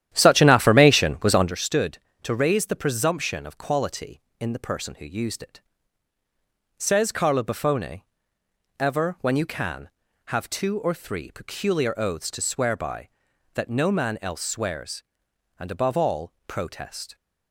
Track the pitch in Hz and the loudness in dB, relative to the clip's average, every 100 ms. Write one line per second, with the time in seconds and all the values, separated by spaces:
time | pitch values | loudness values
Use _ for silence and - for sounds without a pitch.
0 | _ - 170 139 147 127 - 113 147 - | _ 6 6 10 8 8 8 10 8 8
1 | 85 71 107 98 90 87 - 151 90 - | 0 0 2 4 2 -2 -2 -2 -2 -8
2 | _ _ - 117 147 208 - - 151 117 | _ _ -6 -2 0 0 -2 -4 -4 0
3 | 156 170 - 80 73 - - 143 113 - | -2 -2 -6 -8 -10 -16 -4 -2 -2 -6
4 | - - _ _ 117 113 - 87 - 69 | -14 -16 _ _ -6 -6 -6 -6 -6 -12
5 | 76 95 117 - - - _ _ _ _ | -10 -4 -4 -6 -14 -20 _ _ _ _
6 | _ _ _ _ _ _ _ _ - 196 | _ _ _ _ _ _ _ _ 0 2
7 | 226 - 165 135 117 113 151 139 73 85 | 2 0 0 0 -2 -2 -2 -2 -4 -12
8 | _ _ _ _ _ _ _ - 139 143 | _ _ _ _ _ _ _ -4 -2 0
9 | 165 180 127 135 160 - 98 67 71 _ | -4 -2 -2 0 -2 -4 -6 -6 -14 _
10 | _ _ - 120 - - 196 208 170 170 | _ _ -6 -6 -4 -6 -4 -2 -4 -6
11 | - 90 71 - - - 202 170 120 - | -8 -8 -8 -18 -16 -4 -2 0 0 0
12 | 104 82 - - - - 123 110 76 58 | -4 -4 -8 -6 -6 -2 -2 -2 -6 -8
13 | 62 _ _ _ _ - - 120 170 196 | -14 _ _ _ _ -8 -4 0 0 0
14 | 120 104 95 82 - - 104 76 60 - | -2 -4 -6 -6 -8 -4 -4 -6 -10 -14
15 | _ _ _ _ _ _ 90 90 131 170 | _ _ _ _ _ _ -10 -2 0 2
16 | 151 78 85 _ - - 85 - - - | 0 -2 -10 _ -10 -8 -8 -10 -14 -12
17 | - - _ _ _ | -16 -18 _ _ _